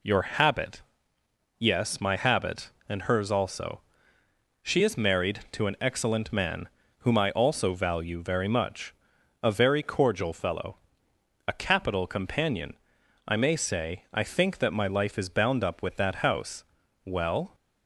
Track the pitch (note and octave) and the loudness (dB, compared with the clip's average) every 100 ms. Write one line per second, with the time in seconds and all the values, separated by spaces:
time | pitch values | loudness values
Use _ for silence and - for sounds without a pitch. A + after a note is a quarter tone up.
0 | G#2 G2 - - D3+ A#2+ - - - _ | 4 2 2 4 4 4 -6 -12 -20 _
1 | _ _ _ _ _ _ A2+ F2+ G#2+ - | _ _ _ _ _ _ 2 2 0 -2
2 | G2 F#2+ C3 A2+ E2+ - - _ - G2+ | -2 2 2 2 0 -8 -14 _ -8 -6
3 | - A#2 G2+ G2+ F#2+ - - - _ _ | 0 0 2 0 0 -4 -10 -10 _ _
4 | _ _ _ _ _ _ - F3+ G#3 C3 | _ _ _ _ _ _ -2 2 2 2
5 | G#2 F#2 F#2 G#2 - - G#2 G2 B2+ - | 2 4 2 -2 -10 -4 -2 0 -4 -2
6 | A#2 A2 G#2+ G#2 F2 F2 F#2 _ _ _ | -2 0 0 0 0 -4 -10 _ _ _
7 | B2 A2 G2 - C3 D#3 G2+ F#2 F2+ E2+ | 2 4 4 2 2 2 -2 0 -2 -2
8 | E2+ E2+ E2+ F#2 G2 A#2+ G2+ - - _ | -4 -6 -2 -2 0 0 -2 -8 -16 _
9 | _ _ _ _ A2+ G2+ B2 D3 - - | _ _ _ _ 0 4 4 4 -2 2
10 | C3 G2 F2 - F#2 E2 - - _ _ | 2 2 -4 -2 -4 -4 -8 -12 _ _
11 | _ _ _ _ - - - G3 - G2 | _ _ _ _ -8 -6 2 2 2 -4
12 | F2+ G#2 F#2+ - D#3 G2+ C#2+ - _ _ | -2 -4 -4 -2 -2 -2 -6 -12 _ _
13 | _ _ - G#2+ C3+ D#3+ - F2+ D#2+ F2+ | _ _ -2 0 2 0 -2 -4 -4 -8
14 | _ G#2+ G#2+ - F#3 - A2+ G#2 G2+ G2 | _ -4 -2 0 0 2 -2 0 0 0
15 | G#2 - F#2 - A2+ C3 F#2+ - F#2+ - | 0 -2 -2 0 2 2 -2 -2 -8 -2
16 | F#2+ - C#3+ A2 - - _ _ _ _ | -2 0 0 0 -6 -14 _ _ _ _
17 | - F2+ E2+ G#2 F3+ _ _ _ | -6 -2 0 -2 -4 _ _ _